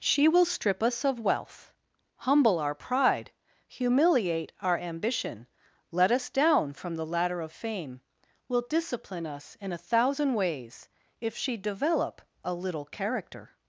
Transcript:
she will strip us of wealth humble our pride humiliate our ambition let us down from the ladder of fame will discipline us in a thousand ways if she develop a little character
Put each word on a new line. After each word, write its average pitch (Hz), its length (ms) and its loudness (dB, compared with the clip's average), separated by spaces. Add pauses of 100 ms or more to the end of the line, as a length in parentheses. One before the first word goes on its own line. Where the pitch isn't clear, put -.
she - 240 2
will 339 180 6
strip - 360 -2
us 247 240 -2
of 262 140 0
wealth - 520 -4 (440)
humble 254 420 4
our 147 160 -2
pride 202 560 0 (380)
humiliate 247 920 2
our 180 160 2
ambition 165 720 -4 (460)
let 180 200 4
us 247 200 0
down 262 420 2
from 170 220 -6
the 160 100 -2
ladder 175 340 -2
of 160 120 -6
fame 165 500 -8 (460)
will 247 180 0
discipline 220 600 -4
us 147 340 -10
in 190 140 -4
a 170 40 -6
thousand 262 580 0
ways 151 520 -4 (320)
if 226 160 -4
she 240 220 -4
develop 202 640 -2 (240)
a 180 80 -2
little 175 320 -4
character 202 640 -6 (200)